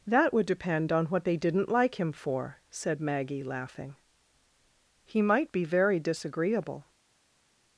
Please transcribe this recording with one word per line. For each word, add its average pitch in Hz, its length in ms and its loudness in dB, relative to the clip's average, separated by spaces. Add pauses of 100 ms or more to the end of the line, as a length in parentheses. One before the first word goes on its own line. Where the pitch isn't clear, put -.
"That 269 260 4
would 214 140 2
depend 165 440 0
on 160 160 2
what 175 180 0
they 170 120 2
didn't 175 320 0
like 247 320 2
him 160 140 -2
for," 131 560 -6
said 156 320 -4
Maggie, 139 420 -4
laughing. 131 540 -10 (1080)
"He 220 180 0
might 208 300 2
be 180 120 -2
very 180 340 2
disagreeable. 160 880 -4 (920)